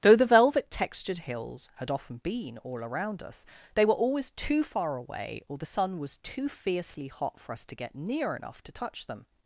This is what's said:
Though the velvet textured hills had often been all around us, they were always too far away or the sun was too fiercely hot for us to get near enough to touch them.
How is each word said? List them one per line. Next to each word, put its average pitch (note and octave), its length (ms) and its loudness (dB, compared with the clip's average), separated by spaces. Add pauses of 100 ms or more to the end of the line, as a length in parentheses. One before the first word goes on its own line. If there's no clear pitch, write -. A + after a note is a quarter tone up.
Though G#3 140 12
the A#3+ 100 6
velvet A#3+ 460 6
textured - 480 -4
hills A#2+ 560 -10
had C3 160 -8
often C3 260 -6
been E3 420 -6
all B2+ 200 -10
around D#3+ 420 -6
us, - 240 -12 (300)
they G#3+ 100 8
were G#3+ 80 6
always C4+ 380 2
too D4+ 320 0
far D#3+ 340 -2
away A2+ 520 -8
or C#3+ 80 -6
the D3+ 80 -6
sun F#3+ 360 0
was C#3+ 200 -6
too - 300 -6
fiercely F3 580 -2
hot - 320 -6
for - 140 -12
us - 140 -8
to - 80 -10
get A#2 200 -10
near G3+ 400 -4
enough - 280 -12
to - 100 -14
touch - 340 -10
them. G#2+ 200 -12 (180)